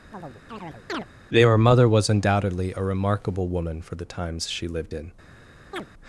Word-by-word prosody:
Their 115 -1 +6
mother 120 +2 +6
was 110 -2 +3
undoubtedly 100 -3 0
a 95 - -5
remarkable 95 -1 -3
woman 85 -2 -6
for 90 0 -13
the 85 - -11
times 85 -1 -8
she 85 - -6
lived 80 -2 -9
in. 80 +3 -11
95 Hz, 130 wpm, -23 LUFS, 85-105 Hz, -, Their